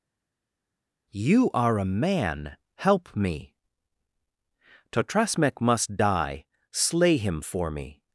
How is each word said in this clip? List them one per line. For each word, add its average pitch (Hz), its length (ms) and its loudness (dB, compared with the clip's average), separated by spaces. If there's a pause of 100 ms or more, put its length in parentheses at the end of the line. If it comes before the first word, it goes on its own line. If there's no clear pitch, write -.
(1120)
'You 175 440 2
are 117 240 2
a 98 80 0
man! 95 720 -2 (160)
Help 190 420 0
me! 90 380 -4 (1400)
Totrasmek 151 680 0
must 117 380 0
die! 87 520 0 (260)
Slay 170 440 2
him 95 260 -2
for 87 280 -4
me!' 69 320 -12 (120)